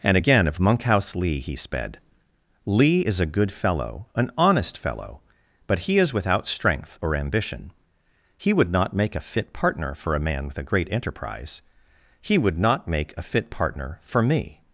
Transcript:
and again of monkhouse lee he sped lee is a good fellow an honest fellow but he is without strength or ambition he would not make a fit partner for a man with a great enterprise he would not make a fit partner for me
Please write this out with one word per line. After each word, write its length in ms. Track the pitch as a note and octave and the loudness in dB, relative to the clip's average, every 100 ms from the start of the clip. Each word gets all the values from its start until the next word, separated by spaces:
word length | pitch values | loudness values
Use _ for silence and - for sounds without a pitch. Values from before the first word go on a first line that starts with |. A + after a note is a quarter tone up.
and 140 | G2+ F#2 | 4 4
again 320 | F2 B2+ E2 | 6 4 4
of 120 | D2+ | 2
monkhouse 560 | F#2+ B2 B2 G#2 - F2+ | 2 4 2 2 2 -2
lee 240 | F2+ C#2+ | -2 -2
he 160 | C#2+ C2+ | -4 -6
sped 440 | - C2 G#1+ - _ _ _ _ _ _ - | -4 -6 -6 -12 _ _ _ _ _ _ 0
lee 360 | G2+ D3 F3+ | 4 4 4
is 200 | C#3 F#2 | 0 0
a 60 | |
good 260 | E2 F2 G#2 | 0 0 -2
fellow 560 | - G2+ E2 A1+ A1+ - | 0 -2 -2 -4 -10 -6
an 160 | - B2 - | -2 -2 2
honest 400 | F3+ E3+ - - | 2 2 -2 -6
fellow 440 | - A1 - - _ _ _ _ | -8 -6 -12 -16 _ _ _ _
but 140 | - F#2 | -2 -2
he 180 | - G3 | 2 2
is 160 | F3 | 4
without 320 | A#2 F#2+ F#2+ | 0 0 0
strength 540 | - - G#2 C#2 C#2+ - | 0 -2 0 -2 -6 -6
or 140 | E2 | -2
ambition 560 | D2 C#2+ A2 - A#1 G#1 _ _ _ _ _ _ _ | -2 0 -2 -4 -10 -14 _ _ _ _ _ _ _
he 160 | G3 | 2
would 180 | G3+ F2+ | 4 4
not 240 | F#2 F#2+ | 2 0
make 200 | F#2+ G#2+ | 0 0
a 40 | D2+ | -2
fit 340 | - A#2 - | -4 -4 -4
partner 420 | - F3 - C#2+ | -2 -2 -2 -6
for 180 | D2 E2+ | -6 -2
a 60 | D2+ | -2
man 300 | D#2 C#2 C#2 | 0 -4 -6
with 120 | C#2 | -10
a 40 | |
great 260 | D2+ G2 E2+ | -2 0 0
enterprise 720 | A2+ F2+ - G#2+ G#2+ - - _ _ _ _ _ _ | -4 -4 -8 -10 -8 -8 -8 _ _ _ _ _ _
he 160 | - G#3 | 0 2
would 220 | G#2 E2 | 4 2
not 300 | A2 C3 - | 0 0 0
make 260 | D#2 D2+ - | -2 -2 -8
a 60 | |
fit 280 | - A#2 - | -2 -2 -2
partner 480 | - E2 - C2+ F2 | -4 -4 -4 -10 -12
for 180 | - A#2+ | -2 0
me 400 | A#2+ D3+ - - _ | 2 0 -4 -16 _